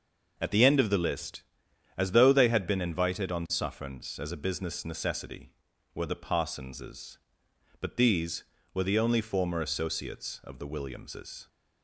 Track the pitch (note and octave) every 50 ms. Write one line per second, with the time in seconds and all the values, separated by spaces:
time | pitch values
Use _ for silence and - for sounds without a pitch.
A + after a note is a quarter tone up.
0 | _ _ _ _ _ _ _ _ E2+ F2 G#2 G#2 A#2+ C3+ D3 C#3 A#2+ G2+ G2+ F#2
1 | E2+ D#2+ C#2+ C#2 - - - - _ _ _ _ _ _ _ _ _ _ _ -
2 | F#2+ F#2 F#2 A#2 B2+ C3+ C3+ C#3 B2+ A2+ A#2 A2 F2+ E2+ G2+ F#2+ F2+ F2 D#2+ F2
3 | F2+ F#2 F#2 G2+ G2 F2+ F2+ E2+ E2+ - - - - D2 - - C#2+ C2+ C2+ B1+
4 | - - - - D#2 D#2 E2+ D2 D2+ F#2+ F2+ E2+ F#2+ E2+ - - - E2+ D#2+ -
5 | - F2+ D#2+ - - - G#1+ G1+ - - _ _ _ _ _ _ _ _ _ D#2+
6 | E2+ D2+ - - - - F2+ E2+ E2 D2+ - - C2 C2 C2 B1+ B1 A1 A1+ -
7 | - - - _ _ _ _ _ _ _ _ _ _ _ _ _ - E2+ - -
8 | B2 A#2+ G2+ E2+ E2 E2+ - - - _ _ _ _ _ _ F#2+ F#2 F#2+ G2+ G#2+
9 | A2+ A#2 A#2+ A#2 A2+ - - F#2+ F#2 F2 F2 E2+ D#2+ - - - D#2+ D#2+ - -
10 | D2 A#1+ G#1 - - - - - - - C2+ C2 D2 C#2+ D2 D2 C#2 C2+ A#1+ G#1+
11 | G#1+ G#1 - G1+ G1+ - - - - _ _ _ _ _ _ _